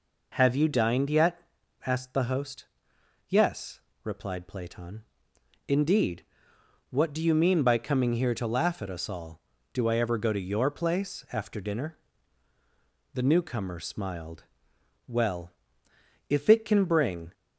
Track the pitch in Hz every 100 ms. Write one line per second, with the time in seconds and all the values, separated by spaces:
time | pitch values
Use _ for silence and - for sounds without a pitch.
0 | _ _ _ - 127 127 151 127 113 123
1 | 139 151 170 - _ _ _ _ - 127
2 | - 139 120 131 143 - - _ _ _
3 | _ _ _ 196 165 - - - _ _
4 | 110 101 101 92 87 98 87 - 87 107
5 | - _ _ _ _ _ - 143 147 214
6 | 117 85 _ _ _ _ _ _ _ 123
7 | 160 143 165 156 175 180 123 120 - 139
8 | 123 120 127 117 117 120 170 165 95 90
9 | - 92 82 80 _ _ _ - 113 117
10 | 117 117 110 101 92 101 135 - 170 180
11 | 196 - - 113 - 107 95 104 156 -
12 | _ _ _ _ _ _ _ _ _ _
13 | _ 131 127 170 180 120 95 85 - -
14 | 95 87 80 82 _ _ _ _ _ _
15 | - 120 110 90 90 _ _ _ _ _
16 | _ _ _ 143 - 220 - 208 180 160
17 | 120 85 82 _ _